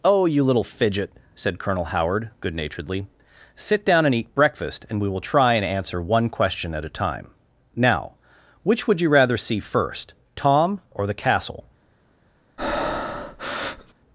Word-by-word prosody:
"Oh, 190 +1 +5
you 145 -4 +3
little 130 -5 +3
fidget!" 100 -1 -1 0.2
said 85 - -3
Colonel 95 -3 -2
Howard, 90 +8 -1
good 95 -7 -5
naturedly, 95 +5 -6 0.5
"sit 210 -1 0
down 170 -5 +6
and 135 -4 +4
eat 115 -1 -4
breakfast 150 +1 +1
and 105 -2 -3
we 100 - 0
will 95 -1 -4
try 130 -3 +4
and 110 -4 +2
answer 95 -2 -3
one 115 +6 +2
question 90 -5 -1
at 75 +1 -5
a - - -9
time. - - -4 0.5
Now, - - +2 0.5
which 220 +6 +2
would 210 -6 +3
you 170 - +3
rather 130 -5 +6
see 110 -1 0
first, - - -3 0.2
Tom 160 +8 +3
or 100 0 -3
the 105 - -2
castle?" - - 0
115 Hz, 155 wpm, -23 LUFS, 95-150 Hz, 0.5 s, down